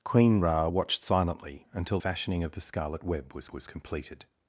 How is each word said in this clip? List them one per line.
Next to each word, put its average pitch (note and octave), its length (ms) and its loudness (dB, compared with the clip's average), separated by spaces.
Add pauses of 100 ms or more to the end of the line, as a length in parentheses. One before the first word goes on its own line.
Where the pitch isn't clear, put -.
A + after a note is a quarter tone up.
Queen A#2 360 6
Ra E2 280 4
watched F2 380 0
silently E2+ 720 0
until F#2 260 -2
fashioning F2+ 460 -4
of D#2+ 100 -4
the - 80 -10
scarlet D#2 420 -6
web D2+ 300 -6
was - 180 -12
was C#2 160 -12
completed. - 600 -12 (220)